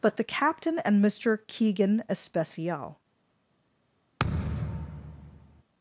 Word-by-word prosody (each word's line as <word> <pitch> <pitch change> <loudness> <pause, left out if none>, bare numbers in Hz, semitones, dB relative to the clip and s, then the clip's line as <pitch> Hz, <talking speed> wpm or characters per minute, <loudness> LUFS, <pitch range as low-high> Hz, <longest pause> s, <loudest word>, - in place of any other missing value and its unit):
But 215 -1 +3
the 230 - +1
Captain 315 +7 0
and 205 -10 +4
Mister 210 +1 +2
Keegan 215 -1 +2
especial. 170 -3 -4
215 Hz, 70 wpm, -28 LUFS, 200-230 Hz, -, and